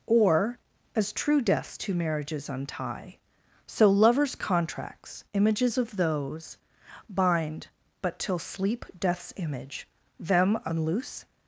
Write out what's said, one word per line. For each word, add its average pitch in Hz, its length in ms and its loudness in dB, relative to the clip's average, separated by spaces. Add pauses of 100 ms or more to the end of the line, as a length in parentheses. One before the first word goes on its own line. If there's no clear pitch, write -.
Or, 214 540 4 (360)
as 208 180 0
true 294 280 0
deaths 180 360 0
two - 160 -6
marriages 156 560 -4
untie, 131 680 -8 (480)
So - 240 4
lovers' 233 460 4
contracts, - 880 -4 (100)
images 214 440 2
of 233 180 -4
those, 156 640 -2 (520)
Bind 170 580 0 (340)
but - 180 -4
till 185 200 -2
Sleep, 202 460 -4 (140)
Death's - 380 -2
image, 143 500 -6 (320)
them 185 460 4
unloose? 165 600 -2 (240)